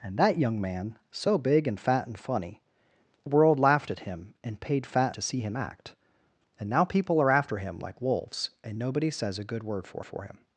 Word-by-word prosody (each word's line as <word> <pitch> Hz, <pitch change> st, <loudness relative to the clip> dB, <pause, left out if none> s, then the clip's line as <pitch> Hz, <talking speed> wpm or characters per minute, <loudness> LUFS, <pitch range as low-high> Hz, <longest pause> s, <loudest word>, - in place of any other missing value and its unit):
"And 95 Hz, -, -9 dB
that 195 Hz, +2 st, +5 dB
young 115 Hz, -8 st, +1 dB
man, 95 Hz, +3 st, -5 dB
so 205 Hz, +1 st, +1 dB
big 145 Hz, +1 st, +3 dB
and 105 Hz, -6 st, -3 dB
fat 130 Hz, +1 st, +1 dB
and 115 Hz, -3 st, -11 dB
funny -, -, -5 dB, 0.6 s
world 150 Hz, +1 st, +6 dB
laughed 140 Hz, +1 st, +5 dB
at -, -, -5 dB
him 90 Hz, 0 st, -11 dB
and 110 Hz, -4 st, -8 dB
paid 140 Hz, -1 st, -2 dB
fat 130 Hz, 0 st, +1 dB
to -, -, -12 dB
see 130 Hz, -2 st, -2 dB
him 105 Hz, -1 st, -5 dB
act. -, -, -8 dB, 0.6 s
And 105 Hz, -, -8 dB
now 165 Hz, +11 st, +4 dB
people 180 Hz, -4 st, +2 dB
are 135 Hz, -, +5 dB
after 135 Hz, -5 st, +3 dB
him 95 Hz, -4 st, -8 dB
like -, -, -12 dB
wolves, -, -, -2 dB
and 110 Hz, 0 st, -9 dB
nobody 145 Hz, +6 st, -1 dB
says 105 Hz, -, -4 dB
a 105 Hz, -, -7 dB
good 115 Hz, +2 st, -7 dB
word 105 Hz, -4 st, -6 dB
for -, -, -12 dB
for -, -, -11 dB
him. -, -, -17 dB
130 Hz, 215 wpm, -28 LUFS, 105-150 Hz, 0.6 s, world